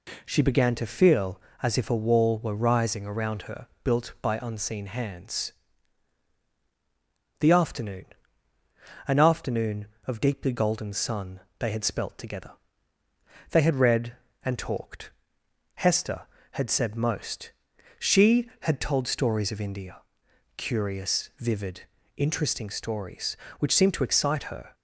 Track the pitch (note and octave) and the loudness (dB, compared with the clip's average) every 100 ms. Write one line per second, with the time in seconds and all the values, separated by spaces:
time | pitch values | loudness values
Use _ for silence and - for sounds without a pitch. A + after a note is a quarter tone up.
0 | - - - - C3 B2+ B2 A#2+ A#2 - | -16 -18 -2 2 4 4 2 2 -6 6
1 | F#3 B2+ F#2+ F#2 _ _ B2 B2+ - A#2 | 6 6 2 -6 _ _ -2 0 0 0
2 | A2 A#2 A2+ A2 A2+ G#2 A#2+ A#2+ A#2 G#2 | 4 4 4 0 -4 0 2 2 0 -4
3 | G2+ G#2 A2 G#2+ - - - _ - A#2+ | -6 -4 -4 -6 -8 -12 -14 _ 0 0
4 | - - A#2 A2 A#2+ A2 - G#2+ G2 A#2 | -2 -6 -2 -2 -4 -6 -6 -6 -6 -6
5 | A2 F2+ F#2 - - _ _ _ _ _ | -6 -8 -8 -8 -8 _ _ _ _ _
6 | _ _ _ _ _ _ _ _ _ _ | _ _ _ _ _ _ _ _ _ _
7 | _ _ _ _ D3+ F3 E3 - G#2+ F#2+ | _ _ _ _ 4 4 2 -4 -8 -10
8 | - - _ _ _ _ _ _ - - | -14 -20 _ _ _ _ _ _ -20 -10
9 | - C#3 D#3+ D#3+ - A#2 A2 G#2 G#2 _ | 0 4 6 4 -2 -2 -2 -4 -8 _
10 | - A#2 C#3 C#3+ C3+ B2 G#2+ A2 G#2 G2 | -8 0 0 2 -2 0 0 0 -4 -4
11 | - G#2+ F#2 F#2 _ _ A#2 G#2+ - - | -4 -4 -6 -12 _ _ -4 -2 -4 -4
12 | G2+ - G#2+ F#2+ - - _ _ _ _ | -6 -8 -10 -10 -12 -20 _ _ _ _
13 | _ _ _ - - E3 D#3 C#3 B2+ A#2 | _ _ _ -20 0 2 2 4 4 4
14 | A#2+ - _ _ C3 B2+ - G2+ - - | 0 -12 _ _ -6 -4 -4 -6 -6 -16
15 | - _ _ _ _ _ _ - F3+ E3+ | -18 _ _ _ _ _ _ 0 2 2
16 | - G2 - _ _ - B2 - A2+ A2 | -4 -8 -10 _ _ -6 -4 -2 -2 0
17 | A#2 G2 - - - _ _ _ _ _ | 0 -2 -6 -12 -14 _ _ _ _ _
18 | - F#3+ G#3+ A#3 A#3+ - - D3 - C#3 | 2 6 6 6 0 -4 -2 -2 0 0
19 | B2+ - B2+ A2 G#2 G#2 G2+ G2 F#2 - | 0 0 0 2 -2 -4 -6 -6 -10 -16
20 | _ _ _ _ _ - - A#2 G2+ G2 | _ _ _ _ _ -12 -2 0 0 -4
21 | F#2+ - - _ A#2 G#2 G2 F2+ - _ | -4 -4 -6 _ -2 -2 -4 -8 -20 _
22 | _ - C#3+ - C#3+ - G#2+ - - G#2+ | _ -4 -2 0 -4 -4 -8 -8 -6 -6
23 | F#2 F2 - - - - D3 - F#3+ - | -6 -8 -10 -10 -18 -4 0 4 4 4
24 | B2 - C#3+ D3+ - - - _ | 0 0 0 -2 -4 -10 -14 _